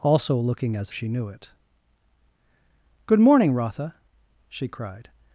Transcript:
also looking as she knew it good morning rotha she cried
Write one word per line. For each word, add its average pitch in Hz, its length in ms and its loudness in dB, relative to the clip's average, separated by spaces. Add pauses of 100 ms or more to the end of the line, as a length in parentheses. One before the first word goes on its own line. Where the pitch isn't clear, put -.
also 147 340 0
looking 120 400 -4
as 101 180 -8
she 110 160 -10
knew 117 180 -6
it - 240 -18 (1600)
good 220 120 4
morning 226 340 6
rotha 123 420 -6 (520)
she - 220 -10
cried 101 400 -14 (260)